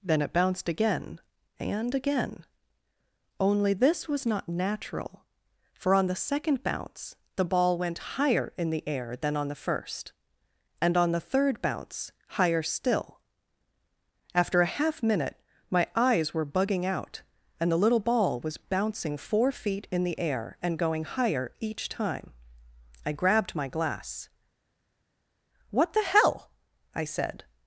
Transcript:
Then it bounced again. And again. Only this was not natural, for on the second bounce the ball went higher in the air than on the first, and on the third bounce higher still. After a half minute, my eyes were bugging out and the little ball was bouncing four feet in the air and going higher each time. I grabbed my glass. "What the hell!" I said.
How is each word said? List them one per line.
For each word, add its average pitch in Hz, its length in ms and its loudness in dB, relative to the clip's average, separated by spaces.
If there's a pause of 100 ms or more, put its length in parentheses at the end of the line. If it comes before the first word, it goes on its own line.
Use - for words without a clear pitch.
Then 156 180 2
it 147 120 -2
bounced 180 340 2
again. 170 520 0 (400)
And 220 340 -2
again. 277 520 -2 (920)
Only 202 340 4
this 254 340 4
was 285 180 -2
not 220 240 -2
natural, 180 760 -4 (480)
for 190 220 2
on 190 120 4
the 180 80 0
second 285 480 -2
bounce - 520 -6 (200)
the 190 100 2
ball 180 320 4
went 175 380 -4
higher 247 420 2
in 165 120 0
the 160 180 -2
air 123 280 -4
than 147 200 -2
on 147 120 0
the 143 80 -4
first, - 580 -6 (680)
and 175 160 4
on 175 140 2
the 170 80 0
third 269 420 0
bounce - 500 -4 (180)
higher 170 340 2
still. - 560 -2 (1120)
After 175 280 4
a 175 100 2
half 311 320 0
minute, 202 380 0 (280)
my 180 260 2
eyes 226 380 2
were 160 120 0
bugging 185 380 0
out 180 400 -4 (360)
and 170 120 2
the 165 80 2
little 226 200 4
ball 202 400 2
was 156 180 -6
bouncing 190 600 -4
four 226 340 0
feet 202 400 -6
in 180 120 2
the 180 160 -2
air 123 440 -4
and 170 160 -2
going 160 240 0
higher 156 560 -2
each - 300 -6
time. - 440 -6 (720)
I 151 60 -2
grabbed 185 420 2
my 143 140 -2
glass. 147 600 -4 (1400)
"What 269 240 2
the 427 80 4
hell!" - 500 2 (420)
I 160 80 -2
said. - 400 -4 (240)